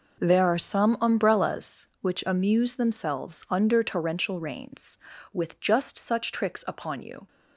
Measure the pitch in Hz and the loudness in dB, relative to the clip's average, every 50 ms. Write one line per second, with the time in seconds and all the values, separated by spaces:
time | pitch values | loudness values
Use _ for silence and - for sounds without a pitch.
0 | _ _ _ _ 180 170 180 185 185 175 170 170 - - - 196 208 220 233 226 | _ _ _ _ 4 4 6 6 6 4 2 2 0 0 2 2 4 2 2 2
1 | 233 233 226 220 220 214 220 208 156 - 147 - - - - - - _ _ _ | 2 2 4 4 4 4 4 4 2 0 0 -2 -2 -2 -2 -2 -6 _ _ _
2 | - 185 180 - - - 185 185 190 202 214 226 240 240 - - 240 233 220 - | -4 -2 -2 -2 -2 0 0 2 2 2 2 2 2 0 0 0 0 0 0 0
3 | - 156 143 131 139 180 - - - _ 190 190 208 220 233 233 220 - - 175 | -2 -4 -4 -4 -4 -2 -2 -4 -2 _ 0 2 2 4 4 2 2 0 -2 -2
4 | 156 165 165 175 - - 190 175 160 151 127 73 - - - - - - - _ | -2 -2 -2 -2 -4 -4 -4 -6 -4 -6 -6 -8 -10 -14 -12 -10 -8 -8 -8 _
5 | - - - - - - - 180 165 160 - _ - - 208 262 269 - - - | -10 -20 -20 -20 -20 -8 -4 -4 -4 -4 -6 _ 0 2 2 2 2 -2 -2 -4
6 | - - 233 233 - - - - 208 175 - - - - - - - 160 143 123 | -2 -2 -2 -2 -2 -6 -4 -4 -4 -4 -2 -4 -6 -6 -8 -8 -8 -8 -8 -8
7 | - 50 50 - 196 _ _ _ _ _ _ | -10 -12 -14 -14 -16 _ _ _ _ _ _